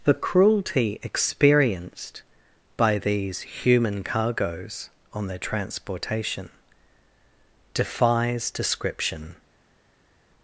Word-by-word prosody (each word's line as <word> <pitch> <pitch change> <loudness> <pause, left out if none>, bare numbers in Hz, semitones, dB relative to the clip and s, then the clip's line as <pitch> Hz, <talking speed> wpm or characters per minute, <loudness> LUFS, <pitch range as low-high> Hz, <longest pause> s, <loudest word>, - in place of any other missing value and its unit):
The 145 - +6
cruelty 185 - +3
experienced 130 -12 +2 0.5
by 110 -3 +3
these 100 -2 -2
human 115 -5 +1
cargoes 110 -5 -3 0.2
on 105 -1 -5
their 95 -1 -7
transportation 110 +4 -5 1.2
defies 120 0 +1
description. 80 +2 -3
110 Hz, 70 wpm, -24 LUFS, 100-125 Hz, 1.2 s, The